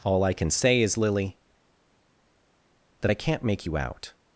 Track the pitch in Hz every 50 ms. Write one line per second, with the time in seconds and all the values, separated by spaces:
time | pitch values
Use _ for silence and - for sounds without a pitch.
0 | - 101 95 95 95 95 92 - 95 80 - - - 127 127 123 113 101 - 113
1 | 110 107 101 101 98 98 - _ _ _ _ _ _ _ _ _ _ _ _ _
2 | _ _ _ _ _ _ _ _ _ _ _ _ _ _ _ _ _ _ _ _
3 | - 104 104 - - 156 160 - - 113 101 - - 87 76 76 65 60 - -
4 | - - - _ _ _ _